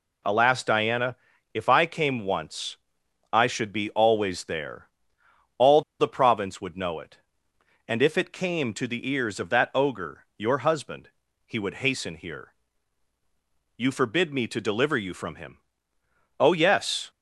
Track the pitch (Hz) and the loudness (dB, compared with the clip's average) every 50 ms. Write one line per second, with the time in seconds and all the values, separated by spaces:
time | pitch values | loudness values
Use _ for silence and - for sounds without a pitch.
0 | _ _ _ _ _ - 104 110 117 127 131 123 - - 110 107 107 113 117 120 | _ _ _ _ _ -2 2 4 4 4 4 2 0 0 0 2 2 0 0 -2
1 | 123 127 120 _ _ _ _ _ _ _ _ 110 - - 127 147 170 165 - - | -2 -4 -6 _ _ _ _ _ _ _ _ -4 2 4 4 4 4 2 -2 -2
2 | 156 139 131 117 101 95 95 82 78 76 - - - - - _ _ _ _ _ | -2 -2 -2 -2 -2 -2 -4 -4 -4 -8 -12 -10 -10 -10 -12 _ _ _ _ _
3 | _ _ _ _ _ _ - 110 120 120 - - 113 101 92 107 101 104 - 104 | _ _ _ _ _ _ 2 2 2 2 0 -4 -6 -6 -4 -6 -6 -4 2 4
4 | 110 113 113 104 107 95 90 - - - 85 80 73 65 58 - - _ _ _ | 4 4 4 2 0 -2 -4 -6 -8 -8 -6 -6 -6 -10 -12 -16 -20 _ _ _
5 | _ _ _ _ _ _ _ _ _ _ _ _ 123 139 147 156 147 _ _ _ | _ _ _ _ _ _ _ _ _ _ _ _ 6 6 6 6 4 _ _ _
6 | 151 120 - - 139 123 113 104 101 95 - - 101 90 80 92 92 87 82 78 | -2 -2 2 2 4 4 4 2 -2 -6 -6 -8 -10 -10 -6 -6 -6 -6 -6 -8
7 | - _ - _ _ _ _ _ _ _ _ _ _ _ _ _ _ - 117 113 | -12 _ -20 _ _ _ _ _ _ _ _ _ _ _ _ _ _ -4 2 2
8 | 135 160 - 185 175 - - - 190 180 175 165 139 117 104 - 135 117 120 117 | 2 2 2 0 -2 -2 -6 -6 -4 -2 -2 -2 -2 -4 -4 -6 -6 -6 -6 -6
9 | - 131 139 139 123 107 95 - 101 82 120 120 127 - - 131 143 143 120 104 | -6 -4 -4 -2 -4 -4 -4 -6 -4 2 2 2 2 2 2 0 0 0 -2 -6
10 | 87 76 67 - _ _ _ _ 104 113 139 135 120 156 160 143 - - 76 67 | -10 -12 -12 -16 _ _ _ _ -2 -2 -2 0 0 0 -2 -2 -4 -12 -14 -14
11 | 69 _ _ _ _ _ _ _ _ _ - 117 98 95 85 - 127 135 131 - | -14 _ _ _ _ _ _ _ _ _ -6 -4 -4 -4 -6 -2 -4 -2 -2 -2
12 | - 98 82 78 - 87 76 65 - _ _ _ _ _ _ _ _ _ _ _ | -8 -10 -10 -10 -12 -12 -12 -14 -16 _ _ _ _ _ _ _ _ _ _ _
13 | _ _ _ _ _ _ _ _ _ _ _ _ _ _ _ - 117 135 127 - | _ _ _ _ _ _ _ _ _ _ _ _ _ _ _ -4 -4 -2 0 0
14 | 131 113 98 170 185 151 139 135 117 104 - 120 98 113 101 110 135 147 151 120 | 0 0 2 -2 -2 0 -2 -4 -4 -2 -4 -4 -2 -2 0 0 0 2 0 -2
15 | 98 90 82 - - 87 76 - 82 67 65 _ _ _ _ _ _ _ _ _ | -2 -4 -8 -8 -10 -10 -10 -12 -16 -16 -18 _ _ _ _ _ _ _ _ _
16 | _ _ _ _ _ _ _ - 127 151 180 160 165 185 196 120 - - - - | _ _ _ _ _ _ _ 4 4 4 4 4 4 4 4 2 0 -4 -6 -6
17 | - - _ _ | -8 -12 _ _